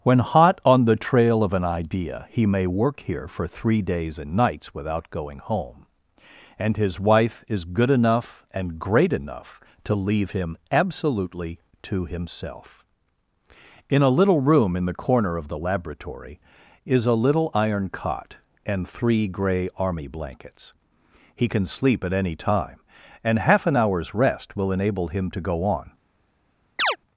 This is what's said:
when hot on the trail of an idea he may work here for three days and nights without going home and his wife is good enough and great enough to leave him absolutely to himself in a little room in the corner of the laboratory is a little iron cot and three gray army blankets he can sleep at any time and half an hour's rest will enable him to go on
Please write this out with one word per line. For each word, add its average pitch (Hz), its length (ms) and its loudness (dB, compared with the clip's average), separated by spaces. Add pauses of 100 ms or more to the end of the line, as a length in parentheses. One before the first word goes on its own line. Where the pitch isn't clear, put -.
when 127 140 6
hot 160 480 6
on 131 200 6
the 113 100 6
trail 117 480 2
of 95 100 0
an 92 100 0
idea 85 680 -4
he 113 160 2
may 98 180 2
work 104 360 -2
here - 260 -8
for - 200 -6
three 110 360 0
days 85 340 -4
and 76 160 -10
nights 90 400 0
without 80 380 -8
going 73 260 -10
home - 480 -8 (720)
and 107 180 -2
his 98 240 -2
wife 110 480 2
is 98 180 -4
good 110 260 0
enough 117 580 0
and 87 300 -8
great 127 340 2
enough 69 460 -12 (240)
to 107 100 -2
leave 101 380 0
him 85 260 -4 (140)
absolutely 101 880 -2 (240)
to 92 220 -4
himself - 760 -12 (1080)
in 143 100 4
a 139 80 6
little 165 320 4
room 127 340 4
in 90 100 0
the 90 80 -2
corner 107 440 0
of 78 120 -8
the 80 100 -6
laboratory 85 800 -8 (440)
is 127 220 0
a 120 80 4
little 143 400 0
iron 104 360 0
cot - 480 -8 (280)
and 95 220 -4
three 113 400 0
gray 92 480 -2
army 87 320 -4
blankets 69 680 -14 (600)
he 117 140 0
can 202 180 0
sleep 123 380 0
at 90 100 -2
any 95 220 -2
time 90 420 -2 (460)
and 113 160 2
half 170 260 2
an 151 100 2
hour's 98 380 0
rest - 420 -2
will 95 160 -2
enable 95 360 0
him 90 240 -4
to 92 80 -6
go 85 240 -4
on 85 260 -2 (1300)